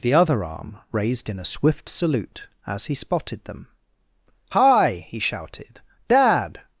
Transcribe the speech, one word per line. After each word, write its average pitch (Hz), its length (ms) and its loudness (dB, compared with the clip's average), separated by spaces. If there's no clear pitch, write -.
The 123 140 2
other 151 280 4
arm 80 360 -10
raised 110 380 -2
in 98 80 -6
a 92 80 -10
swift - 420 0
salute - 600 -4
as 101 200 -6
he 147 100 -4
spotted - 500 -6
them. - 220 -14
"Hi!" 190 560 4
he 117 120 -10
shouted. - 600 -8
"Dad!" 208 540 2